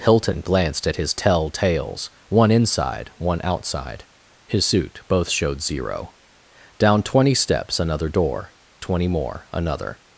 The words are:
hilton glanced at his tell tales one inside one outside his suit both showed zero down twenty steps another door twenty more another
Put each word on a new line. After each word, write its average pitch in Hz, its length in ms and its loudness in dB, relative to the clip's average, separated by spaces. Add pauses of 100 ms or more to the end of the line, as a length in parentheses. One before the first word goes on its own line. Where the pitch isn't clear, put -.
hilton 107 400 2
glanced 87 460 0
at 80 80 -2
his 78 180 -2
tell 82 360 2
tales 82 600 -2 (180)
one 110 220 4
inside 76 680 0
one 85 260 -2
outside 71 600 -6 (420)
his 98 180 0
suit - 460 0
both 90 200 2
showed 71 320 -2
zero 52 540 -6 (640)
down 104 240 4
twenty 135 320 4
steps - 460 -2
another 80 280 -2
door 71 460 -2 (260)
twenty 90 280 0
more 76 440 -4
another 71 460 -4 (180)